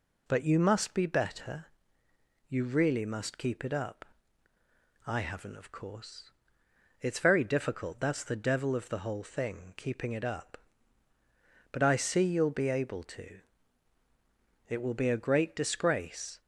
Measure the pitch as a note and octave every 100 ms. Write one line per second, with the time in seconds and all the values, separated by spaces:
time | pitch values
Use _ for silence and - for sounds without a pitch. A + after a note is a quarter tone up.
0 | _ _ _ C3+ D#3 D#3+ F3+ G#3+ - -
1 | F3 C#3+ A#2 - - D3+ - _ _ _
2 | _ _ _ _ _ C3 B2 C#3 E3 B2
3 | G#2+ A2 - - B2+ A2+ B2+ C#3+ A2 -
4 | - _ _ _ _ _ _ _ _ _
5 | - A#2 E2+ F#2+ G2+ G#2 - - G2 G#2+
6 | - - - _ _ _ _ _ _ _
7 | B2+ - E3+ F#3+ G#2+ C#3+ - - F2+ -
8 | C#3 C#3+ - A#2 B2+ C3 C#3 B2+ - A2
9 | G#2 G#2 G2 - B2 F2+ F2+ - C3+ B2+
10 | A#2+ A2+ A#2+ F2+ - - _ _ _ _
11 | _ _ _ _ _ _ _ B2+ C#3 C3
12 | - F3+ F#3 E3+ D#3 C#3 C3+ C3 B2+ F#2+
13 | E2+ - F#2 F#2+ _ _ _ _ _ _
14 | _ _ _ _ _ _ _ A#2+ B2 A#2+
15 | B2+ A#2 C3+ C#3+ E3 - - - E3+ B2+
16 | E2+ - - -